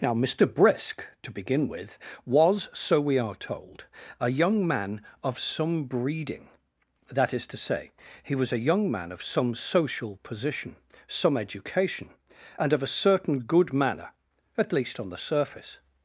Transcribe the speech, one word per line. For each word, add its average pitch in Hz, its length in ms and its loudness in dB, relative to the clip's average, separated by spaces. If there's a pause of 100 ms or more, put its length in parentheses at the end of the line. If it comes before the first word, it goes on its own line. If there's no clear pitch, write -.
Now, 123 140 0
Mister 123 320 2
Brisk, - 580 2 (160)
to - 80 -12
begin 131 400 -2
with, 90 320 -10 (260)
was, 165 480 4
so - 280 2
we 143 180 2
are 107 160 -2
told, - 520 -10 (340)
a 123 80 2
young 180 360 2
man 104 380 -2 (220)
of 127 160 -2
some 160 440 -2
breeding, 131 640 -4 (600)
that 127 240 2
is 120 140 -4
to - 100 -12
say, - 340 -4 (320)
he 143 120 -4
was 131 180 0
a 120 60 0
young 175 300 2
man 90 220 -4
of 90 140 -10
some 123 300 0
social 123 680 -2
position, 120 540 -6 (320)
some 143 280 2
education, - 720 -4 (480)
and 151 160 2
of 135 80 0
a 135 100 -4
certain 185 480 4
good 156 320 4
manner, 131 380 0 (480)
at 214 160 0
least 131 260 -2
on 101 80 -6
the 87 160 -10
surface. - 560 -4 (240)